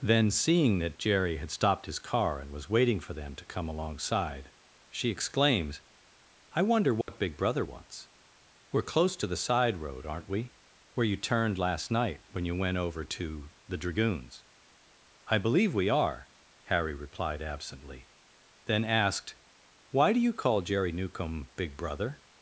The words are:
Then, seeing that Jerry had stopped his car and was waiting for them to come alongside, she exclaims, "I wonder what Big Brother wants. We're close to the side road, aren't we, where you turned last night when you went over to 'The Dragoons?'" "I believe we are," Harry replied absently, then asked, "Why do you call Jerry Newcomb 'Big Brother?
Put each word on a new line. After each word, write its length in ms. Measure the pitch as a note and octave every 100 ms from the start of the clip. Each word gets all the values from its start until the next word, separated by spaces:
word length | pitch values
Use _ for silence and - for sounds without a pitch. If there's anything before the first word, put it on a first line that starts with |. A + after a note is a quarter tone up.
Then, 280 | G#2+ A2+ G#2+
seeing 480 | - - F3 C#3 F#2+
that 180 | E2 -
Jerry 400 | A2 G2 F2+ D#2
had 140 | D#2
stopped 340 | - G#2 F#2+
his 140 | - D#2
car 400 | - B2 F#2+ D2
and 100 | C#2
was 180 | C#2+ D#2
waiting 300 | A2 B2+ G2
for 140 | -
them 220 | D2+ C#2+
to 100 | C#2+
come 240 | - F#2 E2
alongside, 800 | D#2 D#2 D2 - A2 E2 C#2 C#2 - - - -
she 220 | - A#2+
exclaims, 680 | F#2+ - C#3 C#3+ A2 D2+ C#2+ - _ _ _ - - -
"I 100 | D#3
wonder 280 | G3+ A3+ D#3
what 280 | A2 - -
Big 180 | F#2 D2+
Brother 260 | G2 C#3
wants. 460 | F2 - - - - - - _ - - _
We're 100 | B2+
close 360 | - D#3 F#3 -
to 100 | F#2+
the 80 |
side 420 | F2 - B2 B2 F#2+
road, 280 | D2 C2
aren't 240 | D2+ D#2+ D#2+
we, 240 | G2 B2 - _ - -
where 120 | -
you 120 | A2+ F#2+
turned 420 | - A#2 A2+ F#2+
last 320 | F2+ E2 -
night 300 | A2+ A#2+ - -
when 140 | F#2
you 100 | F2
went 220 | F2 F#2+ F#2
over 260 | F2 D#2+
to 460 | D2+ - E2 D#2 D2 - -
'The 100 | F2+
Dragoons?'" 680 | F2 E2 A2+ E2 C2 - - _ _ _ _ _ _ - -
"I 100 | A2
believe 380 | A2+ C#3+ A3
we 140 | A2+ F#2+
are," 400 | C#3 F#2+ C2 - - _ _
Harry 320 | - F2+ D#2+
replied 460 | C#2+ D2 - E2 D2+
absently, 680 | D#2 D2 - C2+ C2+ C2 - - _ - - -
then 200 | - G#2+
asked, 500 | A2 A2+ G2+ - - - - _ _ _ -
"Why 240 | C3 D#3+
do 60 | A#3
you 120 | A#3+
call 300 | A#3 C3 G#2+
Jerry 300 | F2+ G2 F2+
Newcomb 580 | E2+ F#2+ - E2 D#2+ C#2+ -
'Big 200 | E2+ C#2
Brother? 460 | D#2+ D2+ A2+ D3+ _ -